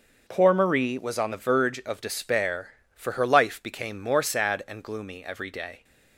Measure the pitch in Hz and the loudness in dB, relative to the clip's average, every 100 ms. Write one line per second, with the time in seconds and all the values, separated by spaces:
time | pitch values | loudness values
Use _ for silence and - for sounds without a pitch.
0 | _ _ _ - 185 190 190 139 123 123 | _ _ _ 6 6 6 4 2 0 -4
1 | 120 117 107 101 127 127 127 127 117 107 | -4 -2 -2 -2 0 2 2 -2 -8 -8
2 | 107 - - 113 95 90 95 _ _ _ | -6 -8 -2 0 0 -4 -8 _ _ _
3 | 123 123 123 139 110 - 113 - 113 101 | -8 -2 6 6 6 -4 -14 -10 -10 -8
4 | 104 143 139 120 104 101 - 107 104 110 | 0 0 0 0 0 -2 -6 -12 -10 -8
5 | 101 90 90 92 95 90 85 90 _ _ | -8 -12 -12 -10 -10 -8 -12 -14 _ _
6 | _ | _